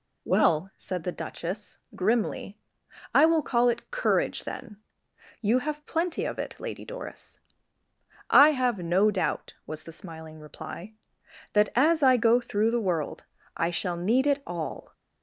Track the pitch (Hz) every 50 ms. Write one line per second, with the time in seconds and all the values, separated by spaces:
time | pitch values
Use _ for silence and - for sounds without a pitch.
0 | _ _ _ _ _ - 180 208 294 202 160 151 180 196 _ - - - 190 180
1 | 175 185 156 - 160 127 - - - 165 202 - - - - _ _ _ - 175
2 | 180 202 240 240 190 156 - 92 90 196 - _ _ _ _ _ _ _ - -
3 | - - - 254 311 330 330 320 277 - - 240 247 247 233 - _ _ - -
4 | - 220 233 175 147 98 - - - - - - - - 208 _ _ _ _ _
5 | _ _ _ _ - - - _ - 202 233 254 247 302 285 - _ - - 320
6 | 359 359 - - 165 131 120 - - - - - - 113 110 - 107 - - -
7 | - - - - - - - _ _ _ _ _ _ _ _ _ _ _ _ _
8 | _ _ _ - - _ - 240 285 311 294 254 254 247 220 196 175 165 170 190
9 | 208 214 196 190 165 147 - - _ - - _ _ - 156 147 - 165 160 -
10 | - 175 160 160 160 160 156 156 151 147 - - 156 147 - 165 170 220 - _
11 | _ _ _ _ _ _ - - - _ _ 208 208 - - 247 285 320 339 311
12 | 285 262 262 233 220 226 233 247 233 - - 202 214 226 226 240 214 190 170 160
13 | 143 101 - - - _ _ _ _ _ _ - 170 175 175 - - 185 175 170
14 | 175 190 240 262 262 285 277 - _ - 175 170 156 131 - - - - _ _
15 | _ _ _ _